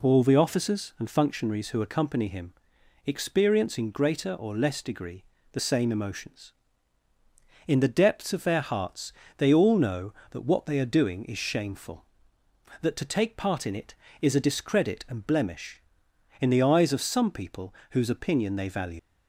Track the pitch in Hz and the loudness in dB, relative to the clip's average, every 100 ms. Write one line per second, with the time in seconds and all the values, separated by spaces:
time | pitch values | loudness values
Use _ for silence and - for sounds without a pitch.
0 | 131 131 127 135 165 - - 202 - _ | 6 6 6 6 6 0 -2 -4 -6 _
1 | 113 - 147 - 113 107 107 117 107 - | -2 0 0 -2 -4 -4 -4 -4 -2 -2
2 | 151 123 104 92 90 _ _ _ _ _ | -2 -2 -4 -6 -12 _ _ _ _ _
3 | - 143 - 190 202 214 220 - 113 104 | -8 -6 -2 2 2 2 0 -4 -6 0
4 | 147 156 190 185 110 104 147 143 - 113 | 0 0 -8 -8 -6 -2 -2 -2 -10 -8
5 | 87 90 _ _ _ - - 127 120 107 | -10 -12 _ _ _ -6 -2 0 0 0
6 | 101 95 - _ - _ _ _ _ _ | -4 -8 -14 _ -20 _ _ _ _ _
7 | _ _ _ _ _ _ - 135 135 117 | _ _ _ _ _ _ 0 2 4 4
8 | 202 - - 180 180 165 139 107 90 - | 4 4 -8 -4 -2 -2 -2 -4 -4 -8
9 | - - - - 139 156 208 220 117 90 | -16 -16 -20 0 4 6 6 4 2 -2
10 | 98 - - - 120 180 - 143 123 156 | -8 -14 -16 -10 -2 -2 0 -4 2 2
11 | 110 90 117 107 - 117 104 95 - 85 | 2 -2 -10 -8 -6 -6 -6 -10 -14 -16
12 | _ _ _ _ _ _ _ - 160 - | _ _ _ _ _ _ _ -4 -4 -4
13 | 139 - 220 - 202 165 113 98 - - | -4 -2 -2 -2 -4 -2 -4 -8 -10 -20
14 | - - 147 143 143 - - 208 110 - | -20 -2 2 2 0 -4 0 0 0 -6
15 | - 120 101 156 104 85 - - _ _ | -8 -10 -2 0 0 -6 -16 -18 _ _
16 | _ _ _ _ 131 127 131 165 165 135 | _ _ _ _ 2 4 6 4 4 0
17 | - 254 226 - 90 - 92 - _ 127 | -2 0 0 -2 -12 -10 -14 -14 _ -2
18 | 117 117 - 147 101 98 95 101 90 82 | 0 -2 0 0 0 -4 -4 -6 -8 -10
19 | _ _ | _ _